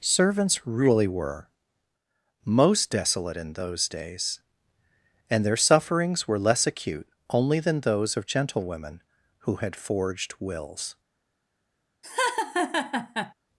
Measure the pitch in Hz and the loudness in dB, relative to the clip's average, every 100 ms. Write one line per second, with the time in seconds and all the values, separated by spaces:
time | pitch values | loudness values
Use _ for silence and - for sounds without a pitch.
0 | - - 185 202 196 - - 113 131 113 | 0 4 4 4 0 0 -2 2 6 6
1 | 98 90 71 73 - _ _ _ _ _ | 4 0 -4 -6 -14 _ _ _ _ _
2 | _ _ _ _ - 113 160 208 - 110 | _ _ _ _ 0 6 6 4 0 -2
3 | 82 95 87 85 80 80 90 87 - 85 | -2 -2 -4 -6 -8 -8 -8 -4 -6 -6
4 | 80 90 - - _ _ _ _ _ _ | -10 -8 -8 -8 _ _ _ _ _ _
5 | _ _ _ 110 104 113 - 156 - 170 | _ _ _ 2 2 2 6 6 6 -2
6 | 175 175 - 104 101 117 - - - 78 | 0 -4 -2 2 2 2 0 -4 -8 -8
7 | - _ - 120 135 160 165 156 123 104 | -10 _ -2 0 2 0 0 0 0 0
8 | 107 - 98 135 139 110 90 82 76 82 | 0 -4 -4 -4 -2 -4 -6 -8 -10 -14
9 | _ _ _ _ - 95 101 - - 101 | _ _ _ _ -6 -4 -6 -8 -6 -2
10 | 95 92 - - 95 82 73 87 - - | -2 -4 -10 -8 -8 -8 -10 -12 -12 -14
11 | _ _ _ _ _ _ _ _ _ _ | _ _ _ _ _ _ _ _ _ _
12 | - - 494 466 392 359 349 330 269 247 | -10 -2 0 0 -2 -2 0 -2 -2 -6
13 | 233 226 - _ _ | -6 -8 -8 _ _